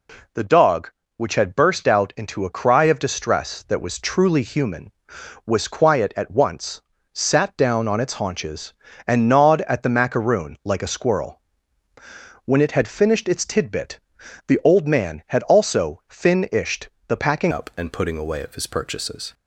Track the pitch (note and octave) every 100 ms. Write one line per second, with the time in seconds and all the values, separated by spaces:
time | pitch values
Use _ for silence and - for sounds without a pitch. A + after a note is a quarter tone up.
0 | _ - _ - G#2 E3 B2 E2 - _
1 | _ - A2+ - F#2+ - E3 F3+ - G#2
2 | G2+ - G#2+ - F#2 - B2 B2+ D#3+ C#3+
3 | C3+ - - F#2 - - - G2 F2 -
4 | - - F#3+ D#3+ A2+ D3 B2 D#2+ - _
5 | _ - - - - A2 - - D#3 D3
6 | G2+ - - A2 B2 D#2+ - - _ _
7 | _ - - D3+ G3 - C3 A#2 A2+ G#2
8 | B2+ - G2+ F#2 D#2 D#2+ - _ - -
9 | - A#2+ A#2 C3+ D3 D#3 - B2 B2+ A#2+
10 | B2+ B2+ A2 A2 D2+ D#2 G2+ F#2+ G2 -
11 | B2+ F#2+ B1+ - _ _ _ _ _ -
12 | - - - - - C3+ D3+ - A#2 -
13 | G#3 A3 - F3 - G#3+ C3+ F#2 - -
14 | _ _ - - - C#3 D3+ F#3 D3 D3
15 | F2+ D#2 _ B2+ - G3 - A2 D#2+ E2+
16 | _ - F3 F#3 F#3 G#2+ F2 - - _
17 | - A2+ D3 D3+ F3+ D#3 - - E2+ -
18 | E2+ D#2+ D#2 D2+ C#2+ - - D#2+ - -
19 | - - - _